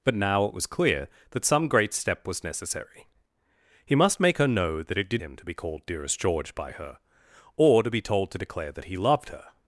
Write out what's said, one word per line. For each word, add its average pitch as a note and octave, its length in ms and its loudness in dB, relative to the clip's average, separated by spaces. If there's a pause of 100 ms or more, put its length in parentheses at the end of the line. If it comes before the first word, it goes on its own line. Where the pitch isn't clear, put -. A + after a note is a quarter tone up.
But B2 120 0
now G2+ 300 4
it G#2 80 -4
was F#2 120 -4
clear D#2+ 420 0 (240)
that - 140 -4
some D3+ 220 2
great A#2 260 2
step - 340 -4
was - 160 -6
necessary. - 640 -10 (800)
He C#3+ 100 2
must F3+ 240 4
make F3+ 180 4
her C#3+ 100 4
know E2+ 360 0
that F2+ 140 -4
it G2 120 -4
did A2+ 120 -2
him D2+ 180 -10
to - 80 -20
be E2+ 100 -8
called D#2 320 -10
"dearest D2+ 340 -6
George" E2 340 -2
by C#2 180 -10
her, D2 260 -14 (580)
or C3 260 6
to A#2 80 -2
be A2 120 -2
told G2 300 -2
to F#2 60 -10
declare E2 340 -8
that - 140 -14
he F2+ 100 -8
loved B2 340 2
her. - 200 -16 (180)